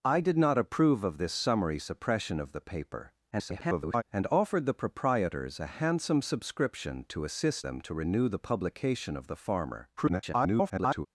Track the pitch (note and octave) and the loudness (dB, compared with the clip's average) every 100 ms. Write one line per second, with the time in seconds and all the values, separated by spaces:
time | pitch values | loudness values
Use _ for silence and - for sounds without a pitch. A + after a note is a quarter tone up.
0 | C3 D#3+ F3 E3 D#3 B2 - - D#3 B2+ | 4 4 4 6 6 4 2 4 6 6
1 | G2 D2 E2+ - - A2 E2+ D2 - - | 2 0 -2 0 2 4 2 0 -4 -6
2 | - A2+ - D#2 C#2+ D2 - E2 - A#1 | 0 0 0 -4 -4 -8 -6 -8 -6 -10
3 | - _ _ G#2+ - - E3+ B2 E2 A#2+ | -12 _ _ -4 -4 -6 -2 0 0 -2
4 | - G2+ F#2 E3+ G#3 F#3 C3+ - A2 - | 0 -2 2 2 2 0 -2 -2 -6 -2
5 | C3+ B2 F2 D2 C2+ - D2 - D#3+ E3+ | 0 2 0 -2 -8 -8 -10 -2 0 0
6 | - D3+ - A2+ - - C3+ - - C2 | 2 0 2 -6 -6 -2 -2 -2 -8 -8
7 | C2 - D2+ - D#3 - C2+ C2 - D#2+ | -8 -6 -6 -2 -2 -2 -6 -8 -6 -4
8 | E2 G#2 B2 G2 - A#2 F2+ - C3+ B2 | 0 2 0 -2 -2 -2 -2 -2 -2 -2
9 | - C#2+ C2 D2 - F#2+ C#2 A1 A#1+ - | -4 -8 -8 -8 -2 -2 -2 -8 -12 -2
10 | F#2+ F2+ - E2 F#2+ A2+ F#3+ F#2+ F2+ F#2 | 0 0 0 0 4 4 2 2 0 0
11 | D2 | -4